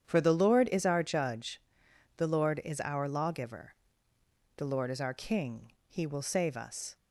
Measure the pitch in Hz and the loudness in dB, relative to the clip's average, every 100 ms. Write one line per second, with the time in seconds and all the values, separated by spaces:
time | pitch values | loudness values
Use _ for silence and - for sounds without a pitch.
0 | _ 170 160 165 202 240 247 190 185 175 | _ 4 6 6 6 6 4 2 2 2
1 | 160 156 131 113 - - _ _ _ _ | 0 0 -2 -4 -10 -14 _ _ _ _
2 | _ - 160 156 151 151 - 147 - 143 | _ -4 0 2 2 0 -4 -6 -4 -2
3 | 143 143 160 156 120 101 - _ _ _ | -2 0 -2 -2 -8 -10 -16 _ _ _
4 | _ _ _ _ _ - 143 135 127 131 | _ _ _ _ _ -8 -4 -2 -2 -4
5 | 135 127 - 220 131 113 113 _ _ - | -6 -6 -4 -2 -2 -8 -16 _ _ -6
6 | 160 143 139 190 170 123 113 - - - | -4 -4 -2 0 0 -4 -10 -12 -12 -16
7 | _ | _